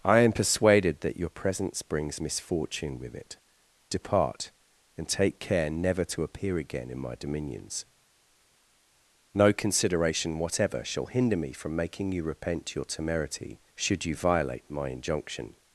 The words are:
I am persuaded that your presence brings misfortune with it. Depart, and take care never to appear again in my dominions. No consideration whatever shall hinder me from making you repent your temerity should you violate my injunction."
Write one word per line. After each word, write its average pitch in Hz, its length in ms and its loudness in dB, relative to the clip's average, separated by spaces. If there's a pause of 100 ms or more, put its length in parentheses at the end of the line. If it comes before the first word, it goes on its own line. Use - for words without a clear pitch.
I 107 180 8
am 117 120 6
persuaded 104 680 6
that - 160 -2
your 85 100 -2
presence - 540 -2
brings 76 400 -4
misfortune 76 800 -4
with 60 160 -12
it. - 220 -16 (520)
Depart, - 640 0 (440)
and 80 120 -8
take - 320 0
care 80 320 0
never 87 320 0
to - 180 -4
appear 90 360 -4
again 65 340 -6
in 65 80 -8
my 62 160 -8
dominions. 71 680 -6 (1500)
No 101 200 8
consideration 82 840 0
whatever 85 460 -2
shall 69 220 -6
hinder 120 320 2
me 69 160 -4
from 80 220 -6
making 85 360 -4
you 87 120 -2
repent 80 520 -4
your 71 80 -4
temerity - 760 -4 (120)
should - 300 -2
you 82 100 -2
violate 76 560 0
my 71 200 -6
injunction." 65 640 -6 (200)